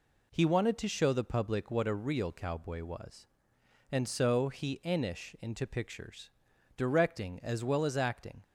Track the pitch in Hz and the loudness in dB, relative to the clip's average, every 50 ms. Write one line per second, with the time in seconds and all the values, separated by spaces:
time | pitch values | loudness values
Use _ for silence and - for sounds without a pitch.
0 | _ _ _ _ _ _ - - 170 156 170 180 202 233 220 - - 202 - - | _ _ _ _ _ _ 2 4 4 6 6 4 4 2 0 0 -4 -4 0 2
1 | 165 139 131 127 113 - - 120 110 104 110 104 - - 117 117 110 107 104 104 | 2 4 4 2 0 0 0 0 0 2 0 -2 -2 0 -2 0 2 0 0 -2
2 | 107 135 156 127 98 85 - - - 90 85 80 80 - 85 82 82 85 85 - | -2 -2 -2 0 -2 -2 -4 -6 -6 -4 -4 -6 -6 -8 -8 -6 -6 -8 -8 -10
3 | - - - - - _ _ _ _ _ _ _ _ _ _ _ _ _ 139 131 | -10 -14 -16 -20 -20 _ _ _ _ _ _ _ _ _ _ _ _ _ -2 -2
4 | 127 - - - 131 120 120 123 135 139 - - - 139 139 - - 165 180 170 | -2 -2 0 2 4 4 4 4 2 0 -2 -4 -4 -4 -4 -4 -2 -2 0 0
5 | 131 95 87 - - - - - - 113 113 - 135 - - 120 113 - - - | 0 -2 -4 -6 -10 -16 -14 -10 -8 -8 -4 -4 -6 -4 -4 -6 -6 -6 -10 -14
6 | - - - - - - _ _ _ _ _ _ _ _ _ - 127 127 135 160 | -14 -14 -14 -18 -20 -20 _ _ _ _ _ _ _ _ _ -2 0 4 6 4
7 | 170 165 - - 104 90 90 - - 117 120 113 117 123 143 147 156 151 127 139 | 4 4 0 -6 -6 -6 -8 -8 -4 -4 -2 -2 0 2 2 2 2 0 0 0
8 | 131 123 120 - - - - - - _ | 0 0 -2 -4 -12 -16 -16 -16 -20 _